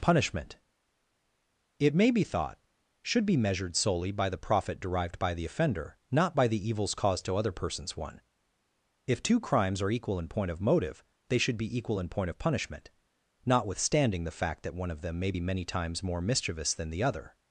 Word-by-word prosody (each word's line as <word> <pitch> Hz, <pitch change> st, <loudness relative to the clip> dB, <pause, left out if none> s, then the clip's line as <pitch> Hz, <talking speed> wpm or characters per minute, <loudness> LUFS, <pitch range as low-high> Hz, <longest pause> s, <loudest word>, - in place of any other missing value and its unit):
Punishment, -, -, +2 dB, 1.2 s
it 145 Hz, 0 st, +5 dB
may 205 Hz, +9 st, +7 dB
be 240 Hz, -, +4 dB
thought, -, -, -3 dB, 0.4 s
should 240 Hz, -2 st, +3 dB
be 200 Hz, -6 st, +4 dB
measured 95 Hz, -6 st, 0 dB
solely 90 Hz, +3 st, +2 dB
by 100 Hz, -1 st, 0 dB
the 95 Hz, -, -5 dB
profit -, -, 0 dB
derived 90 Hz, +1 st, -3 dB
by 90 Hz, -2 st, 0 dB
the 85 Hz, -1 st, -6 dB
offender, -, -, -1 dB
not 160 Hz, +4 st, +3 dB
by 130 Hz, -3 st, +6 dB
the 110 Hz, -2 st, -2 dB
evils 105 Hz, -5 st, -1 dB
caused 95 Hz, -3 st, +1 dB
to 95 Hz, -, -1 dB
other 110 Hz, +2 st, +1 dB
persons; -, -, -5 dB
one -, -, -9 dB, 0.9 s
if 125 Hz, -1 st, +1 dB
two 235 Hz, +2 st, +4 dB
crimes 105 Hz, -, +1 dB
are 100 Hz, +1 st, +1 dB
equal 115 Hz, -4 st, -1 dB
in 85 Hz, -2 st, -5 dB
point 100 Hz, 0 st, -2 dB
of 85 Hz, -, -9 dB
motive, -, -, +2 dB, 0.3 s
they 125 Hz, -, +4 dB
should 120 Hz, 0 st, +2 dB
be 110 Hz, +2 st, -4 dB
equal 110 Hz, -4 st, -2 dB
in 90 Hz, -2 st, -5 dB
point -, -, -2 dB
of -, -, -7 dB
punishment, -, -, -2 dB, 0.5 s
notwithstanding 120 Hz, -, +3 dB
the 80 Hz, -, -5 dB
fact -, -, -4 dB
that -, -, -7 dB
one 90 Hz, 0 st, -5 dB
of 75 Hz, -2 st, -8 dB
them 85 Hz, -1 st, -5 dB
may 95 Hz, +2 st, -1 dB
be 95 Hz, -2 st, -3 dB
many 95 Hz, +1 st, -2 dB
times 85 Hz, -1 st, -4 dB
more 85 Hz, -2 st, -3 dB
mischievous 85 Hz, -, +1 dB
than 80 Hz, -, -7 dB
the 80 Hz, -, -3 dB
other. -, -, -2 dB
95 Hz, 200 wpm, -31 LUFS, 90-120 Hz, 1.2 s, may